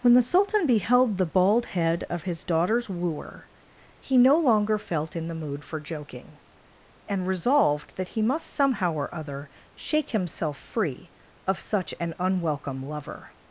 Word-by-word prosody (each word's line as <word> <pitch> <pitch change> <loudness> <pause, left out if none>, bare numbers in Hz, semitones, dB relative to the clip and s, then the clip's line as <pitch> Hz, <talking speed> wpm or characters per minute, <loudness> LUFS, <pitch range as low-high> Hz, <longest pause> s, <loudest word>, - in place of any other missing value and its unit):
When 245 -1 +7
the 250 - +7
sultan 390 - +3
beheld 240 - +3
the 185 - +2
bald 195 +7 +3
head 165 0 +1
of 175 -2 -4
his 175 -3 -4
daughter's 185 +8 +1
wooer, 175 -4 -5 0.5
he 265 - +1
no 255 +3 +8
longer 215 -9 +3
felt 160 -5 -3
in 165 -1 -3
the 165 - -5
mood 150 -2 -6
for 155 - -5
joking, 150 -1 -9 0.7
and 190 -3 -2
resolved 190 - +2
that 185 -1 -3
he 220 - -1
must 270 +9 0
somehow 230 - +1
or 145 -2 -4
other 145 -3 -7 0.2
shake 305 -2 -1
himself 170 -7 -2
free 180 - -4 0.3
of 190 -1 0
such 190 -6 -1
an 170 -1 -3
unwelcome 155 -7 -1
lover. 150 +1 -8
185 Hz, 160 wpm, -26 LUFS, 160-235 Hz, 0.7 s, no